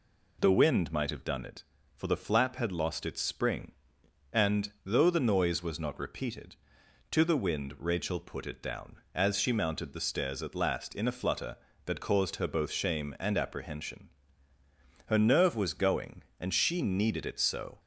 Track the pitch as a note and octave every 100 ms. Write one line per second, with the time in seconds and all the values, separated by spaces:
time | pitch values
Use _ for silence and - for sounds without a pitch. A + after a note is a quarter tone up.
0 | _ _ _ - G2 F#2+ D#3 A#2 D#2+ D#2
1 | D2 D2 C#2+ C2+ G#1 - _ _ _ _
2 | F2+ E2+ - A2 B2+ B2 A2+ F2 D#2+ -
3 | E2+ - - - B2 D2+ - _ _ _
4 | _ _ _ A2+ G2+ G#2 G2+ _ F#2+ A2+
5 | E3+ E3+ B2 G2 F2 E2+ F2 D#2 D#2 -
6 | C#2+ - C3 - - - _ _ _ _
7 | _ D3+ D#3+ D3+ F#2+ D2+ C#2 C#2+ D#2+ F2
8 | - F2 - D#2+ D2 - C2 A1 G1+ -
9 | _ - G2+ G2+ - A2+ E2 D#2 D#2 D2+
10 | - D#2+ C#2 C#2 D#2 F2+ E2+ B1+ - -
11 | A#2 A#2+ F#2 D2+ A#1+ A#1 _ _ - E2+
12 | - G2+ F#2+ - F2 E2 D2+ - F#2+ D#2+
13 | D2 - G2 F#2+ C2+ - - D2+ - -
14 | - _ _ _ _ _ _ _ - _
15 | - G#2+ A2 D3 F#3 A#2+ F2+ - F#2+ D#2+
16 | G1+ - - _ F#2 - - F3 A#2+ F#2+
17 | A2 E2 C2+ - - A#1+ G#1+ -